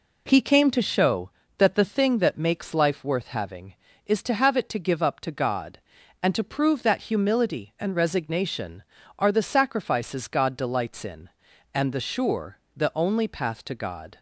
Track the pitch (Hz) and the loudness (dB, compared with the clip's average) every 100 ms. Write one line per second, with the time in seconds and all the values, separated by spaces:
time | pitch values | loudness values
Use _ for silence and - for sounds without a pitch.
0 | _ _ - 269 - 277 285 254 - - | _ _ 4 4 6 4 6 2 0 2
1 | 151 98 90 _ _ - 190 - 196 - | 2 2 -4 _ _ 2 2 4 0 2
2 | 269 240 170 - 165 170 - 160 147 139 | 2 4 2 2 -2 -2 -4 2 2 0
3 | 139 127 - 120 98 92 98 - _ _ | -2 -4 -2 -6 -6 -8 -14 -20 _ _
4 | - 208 - 208 269 254 - 208 170 160 | -4 -2 0 2 2 2 -4 -4 -2 0
5 | 156 - - 147 127 101 80 - _ _ | 0 -2 -12 -2 -2 -2 -8 -16 _ _
6 | _ _ 185 190 208 - 302 294 233 175 | _ _ -2 -2 -4 0 0 2 0 0
7 | - 214 196 226 233 127 101 _ 196 175 | -2 0 2 0 0 -4 -10 _ -4 0
8 | 170 180 151 165 190 - 85 85 _ _ | 0 0 -2 -4 -4 -6 -10 -12 _ _
9 | - - 208 202 208 269 269 220 - 127 | -20 -2 0 2 0 0 0 -4 -2 -4
10 | 117 131 - 151 131 127 127 127 120 - | -2 -10 -4 0 0 0 -4 -2 -4 -8
11 | 104 78 98 _ _ _ _ 139 139 127 | -10 -10 -18 _ _ _ _ -2 -2 -2
12 | - - 254 107 80 - _ - 151 156 | -4 -2 0 -2 -6 -16 _ -4 -2 0
13 | 175 220 220 - 123 113 - 123 101 85 | 0 0 -2 -2 -4 -4 -10 -8 -8 -8
14 | 80 - | -14 -18